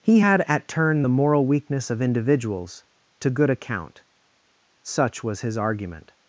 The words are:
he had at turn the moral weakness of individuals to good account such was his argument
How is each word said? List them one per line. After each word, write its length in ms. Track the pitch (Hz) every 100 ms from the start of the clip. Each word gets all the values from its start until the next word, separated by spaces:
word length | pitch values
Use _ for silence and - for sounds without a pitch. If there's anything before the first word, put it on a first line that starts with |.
he 200 | - 220
had 260 | 202 196 156
at 220 | 151 -
turn 340 | - 160 156
the 80 | 131
moral 380 | 127 143 147 131
weakness 420 | 143 - 139 -
of 120 | 113
individuals 840 | 127 120 113 143 113 95 87 - _ _ _ _
to 100 | 139
good 180 | 127 143
account 540 | 127 - 104 78 - _ _ _ _ _ _ _ _
such 400 | - - 123 -
was 180 | 117 101
his 160 | 120 110
argument 560 | 107 107 95 80 - _